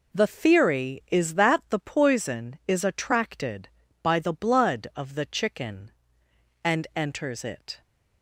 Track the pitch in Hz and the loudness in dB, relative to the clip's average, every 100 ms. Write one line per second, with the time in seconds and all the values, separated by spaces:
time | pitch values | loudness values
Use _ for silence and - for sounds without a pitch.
0 | _ 180 214 - 311 339 226 135 131 135 | _ 0 0 2 4 6 4 0 -4 -10
1 | _ 180 160 165 214 320 _ 214 - 202 | _ 0 0 4 4 4 _ -6 -2 2
2 | 190 254 147 117 117 135 - 185 190 - | 4 4 -2 -6 -8 -8 -2 0 0 -4
3 | - 240 226 - 131 101 95 _ _ _ | -2 -2 -2 -6 -8 -8 -14 _ _ _
4 | 160 165 170 165 220 262 220 123 - - | 0 0 0 -4 2 2 2 -2 -8 -12
5 | 139 139 147 - 220 - 120 98 104 _ | -8 -6 -6 -4 -6 -6 -10 -10 -16 _
6 | _ _ _ _ _ _ 170 160 156 160 | _ _ _ _ _ _ -2 -2 -4 -6
7 | 151 - 143 117 120 87 - - _ _ | -6 -6 -10 -8 -10 -10 -16 -18 _ _
8 | _ _ | _ _